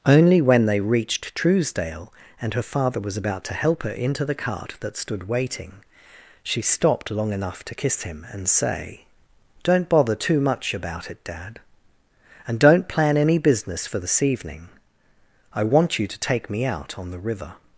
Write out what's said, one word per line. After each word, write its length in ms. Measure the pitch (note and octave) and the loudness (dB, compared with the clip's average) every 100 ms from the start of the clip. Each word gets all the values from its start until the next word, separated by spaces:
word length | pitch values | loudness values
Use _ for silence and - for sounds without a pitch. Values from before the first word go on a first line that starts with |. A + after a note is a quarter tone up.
Only 360 | - D3 E3+ F3+ | 8 8 8 6
when 240 | B2+ A#2+ | 6 6
they 140 | A2 G#2 | 4 2
reached 560 | G2+ A#2 A#2 - - | 2 0 0 -8 -6
Truesdale 760 | - E3 F#3+ D3+ - E2 D#2+ F2 - - - | -2 2 2 0 -4 -6 -8 -14 -20 -20 -8
and 140 | A2+ | -4
her 80 | A2 | -4
father 360 | - C#3+ C3 A#2+ | -4 -2 0 -2
was 180 | G2+ G2 | -6 -4
about 260 | G2+ F#2+ | -4 -4
to 80 | - | -6
help 300 | F#2+ D#3 E3 | -2 -2 -2
her 80 | G#2+ | -6
into 340 | G#2 B2 C#3 | -4 -4 -2
the 80 | C#3+ | -4
cart 420 | C#3+ - F2+ - - | -4 -6 -8 -10 -10
that 180 | G#2+ - | -10 -10
stood 300 | - G#2 F#2 | -8 -8 -4
waiting 460 | B2 B2+ - F2 F#2+ _ _ - - - _ | -4 -4 -8 -12 -18 _ _ -20 -20 -20 _
she 200 | - A#2+ | -6 -4
stopped 480 | - - E3+ A#2+ - | -2 2 2 2 -2
long 200 | G#2 G#2+ | -2 -2
enough 320 | G2 F#2+ - | -2 -4 -8
to 120 | - | -12
kiss 300 | - C#3 - | -4 -4 -4
him 220 | F#2 D#2 E2 | -8 -12 -12
and 180 | G2+ F#2 | -6 -2
say: 580 | - B2 E2 E2 - _ _ _ _ _ - | 0 0 -4 -8 -16 _ _ _ _ _ -4
"Don't 240 | - F3+ E3+ | 2 2 4
bother 260 | E3 A#2 | 4 4
too 240 | G#2+ - D#3 | 0 0 2
much 340 | C3+ B2+ - | 2 -2 -4
about 380 | G2+ E2+ E2 - | -6 -8 -10 -12
it, 100 | - | -12
dad. 340 | - E2 F#2 A#2 _ _ _ _ _ _ _ - - | -10 -10 -12 -16 _ _ _ _ _ _ _ -16 -6
And 140 | A2+ | 6
don't 260 | D3 F3 F3+ | 8 8 4
plan 300 | - D3+ D3 | 0 2 4
any 220 | D3+ E3 | 4 4
business 480 | D3+ A2 - E2+ - | 4 2 -2 -10 -6
for 120 | G#2 | -6
this 240 | F2+ - | -2 0
evening; 460 | C#3 B2+ D#2 D2+ F2 - _ _ _ _ _ _ _ | 0 0 -6 -14 -16 -20 _ _ _ _ _ _ _
I 120 | G#2+ | -2
want 340 | G#2+ C#3+ E3+ - | 4 4 4 0
you 80 | G#2 | -4
to 120 | - | -4
take 300 | - B2 - | -4 -4 -2
me 160 | G#2 | -4
out 320 | C3 E2+ C#2+ - | -2 -4 -8 -10
on 140 | F2+ | -10
the 80 | F2+ | -6
river." 360 | G#2+ G#2 E2 F2 _ | -6 -6 -10 -16 _